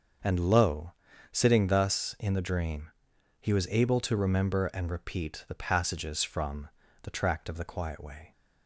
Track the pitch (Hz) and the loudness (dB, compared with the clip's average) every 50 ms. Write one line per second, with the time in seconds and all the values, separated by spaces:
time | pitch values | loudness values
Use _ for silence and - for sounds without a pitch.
0 | _ _ _ _ - 101 92 90 87 90 104 117 113 85 73 76 80 85 - _ | _ _ _ _ -2 0 0 2 4 6 6 6 6 4 2 -4 -8 -14 -16 _
1 | _ _ - - - _ - - - 120 120 110 101 90 95 98 98 101 - - | _ _ -20 -20 -20 _ -4 2 4 6 6 6 6 4 4 4 4 2 -2 -4
2 | - - - _ - 101 98 95 87 - 92 87 82 80 78 76 73 - _ _ | -6 -10 -10 _ -2 -2 0 0 0 -2 -2 -2 -2 -2 -4 -6 -10 -14 _ _
3 | _ _ _ _ _ _ _ _ - 110 104 98 92 - 101 113 123 117 127 123 | _ _ _ _ _ _ _ _ -2 0 2 2 0 2 2 2 2 4 2 0
4 | - - 113 101 98 95 92 95 98 98 92 95 95 - - 92 90 82 87 85 | 0 0 0 0 2 2 2 2 2 2 0 0 -2 -2 -2 -4 -4 -4 -4 -6
5 | _ - - 95 80 76 - - - _ - _ - - 95 87 85 - 95 78 | _ -6 -4 -4 -4 -4 -8 -12 -12 _ -12 _ -2 0 0 0 0 -2 -6 -6
6 | 76 76 76 - - - - 82 76 71 71 73 73 - _ _ _ _ _ _ | -6 -6 -4 -4 -6 -4 -2 -4 -4 -4 -6 -10 -12 -14 _ _ _ _ _ _
7 | - - - - - 92 82 - _ - 82 85 85 - - 92 85 80 73 - | -16 -12 -6 -2 -2 -2 -2 -2 _ -10 -8 -8 -10 -8 -6 -6 -6 -6 -8 -10
8 | 73 73 71 78 80 - _ _ _ _ _ _ _ | -12 -14 -14 -16 -18 -20 _ _ _ _ _ _ _